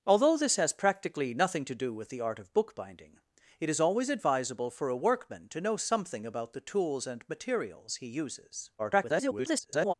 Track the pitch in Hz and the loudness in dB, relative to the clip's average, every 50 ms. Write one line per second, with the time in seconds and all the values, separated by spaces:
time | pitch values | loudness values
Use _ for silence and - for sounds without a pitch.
0 | _ - 196 208 262 311 330 294 302 262 - - 170 147 - - - 196 190 - | _ 6 6 8 8 6 4 4 2 0 2 2 2 0 0 2 2 2 2 2
1 | - 175 - 151 139 123 117 131 185 185 - 160 135 - 131 110 131 127 113 107 | -6 -6 -4 -2 -4 -2 2 2 2 2 2 -4 -4 -4 -4 -4 -4 -4 -4 -6
2 | 107 - 131 120 117 113 110 107 101 _ _ 208 220 - - 110 95 98 92 82 | -10 -10 -8 -4 -2 -2 -4 -4 -10 _ _ 2 2 2 -6 -12 -10 -10 -12 -18
3 | 78 76 - _ _ _ _ _ _ _ _ _ 160 151 151 143 160 170 196 233 | -20 -20 -20 _ _ _ _ _ _ _ _ _ -2 -2 2 4 4 4 4 2
4 | 262 254 285 208 - 151 135 131 127 123 127 107 123 123 - - 151 131 123 123 | 0 -2 -4 0 2 2 2 2 0 -4 -4 -4 -6 -6 -4 -4 -2 -2 -2 2
5 | 151 226 254 240 - _ 107 85 82 104 - 156 180 214 220 - - - 226 214 | 2 2 2 0 -4 _ -16 -16 -14 -10 -8 -4 -2 -2 -2 -2 0 0 0 0
6 | 185 - - 107 107 117 113 120 117 - - - _ - - 202 180 160 139 131 | -2 -4 -8 -8 -8 -6 -6 -6 -6 -6 -8 -12 _ -2 0 0 0 0 -2 -4
7 | - 131 123 117 - - 156 - - 254 254 214 139 98 80 69 - 113 - - | -4 -8 -10 -10 -10 -10 -10 -8 -4 -2 -2 -2 -2 -4 -8 -14 -10 -10 -10 -8
8 | 135 120 113 151 156 120 - - - _ - - - - _ - 110 104 196 196 | -8 -8 -6 -6 -6 -6 -8 -12 -16 _ -14 -14 -14 -14 _ -4 -2 2 4 2
9 | 196 - 151 180 254 277 226 208 262 311 320 - - _ - - - 202 180 | 4 4 0 2 2 0 -2 -2 0 0 0 -2 -2 _ 0 2 2 4 2